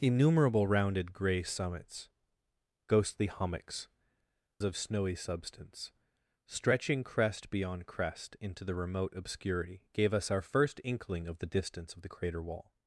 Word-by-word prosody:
Innumerable 130 -3 +7
rounded 100 -3 +2
grey 95 -2 +1
summits, 90 -1 -5 0.8
ghostly 105 -1 +4
hummocks, 90 -2 -5 0.7
of 100 -3 0
snowy 95 -3 -1
substance, 85 -1 -8 0.5
stretching 130 +3 +2
crest 110 -5 +1
beyond 90 -3 -3
crest - - -5
into 100 -3 -8
the 95 -1 -3
remote 90 +1 -2
obscurity, 95 0 -4
gave 105 0 +4
us 105 -5 +1
our 95 -1 +2
first 135 - +2
inkling 100 -9 -4
of 85 0 -8
the 90 - -5
distance 85 -1 -3
of 85 - -19
the - - -11
crater 85 -1 -4
wall. 85 +1 -10
95 Hz, 135 wpm, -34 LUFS, 90-105 Hz, 0.8 s, Innumerable